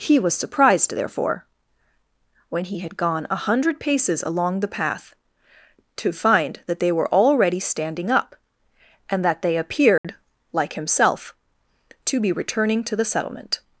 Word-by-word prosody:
He 300 -2 +5
was 175 -10 +1
surprised, 275 -1 +4
therefore, - - -4 1.0
when 170 +2 -3
he 190 -1 -7
had 170 -2 -10
gone 165 -2 -1
a - - 0
hundred 270 +11 0
paces 270 - 0
along 175 +3 -2
the 205 - -3
path, - - -4 0.8
to - - -1
find - - +2
that 175 0 -4
they 175 0 +2
were 165 -1 -1
already 200 -4 +4
standing 165 +1 -4
up, 260 - +1 0.8
and 190 -1 0
that 165 -2 0
they 170 -2 +1
appeared, 165 - +2 0.4
like - - -2
himself, - - +1 0.7
to 265 - +1
be 205 -5 +1
returning 220 +5 -1
to 225 -2 -3
the 225 +1 0
settlement. 215 - -3
190 Hz, 150 wpm, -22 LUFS, 170-235 Hz, 1.0 s, He